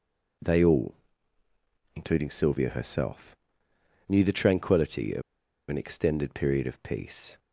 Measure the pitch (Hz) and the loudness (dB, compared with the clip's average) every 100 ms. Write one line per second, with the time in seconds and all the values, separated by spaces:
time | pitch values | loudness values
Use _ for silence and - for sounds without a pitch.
0 | _ _ _ _ - 85 85 71 50 _ | _ _ _ _ 0 4 6 4 0 _
1 | _ _ _ _ _ _ _ _ _ - | _ _ _ _ _ _ _ _ _ -16
2 | - 82 71 - 78 69 64 62 - - | -2 -2 -2 0 0 0 -2 -4 -4 -4
3 | 58 - - _ _ _ _ _ _ _ | -4 -8 -20 _ _ _ _ _ _ _
4 | - 98 98 - 104 92 - 90 73 - | 0 2 2 4 2 2 2 2 2 -2
5 | 52 50 - _ _ _ - 71 - - | -4 -6 -10 _ _ _ -8 -8 -6 -2
6 | 82 78 71 - 71 69 62 - - 53 | 0 0 -4 -2 -2 0 -4 -10 -10 -10
7 | 50 - - - _ | -8 -12 -12 -16 _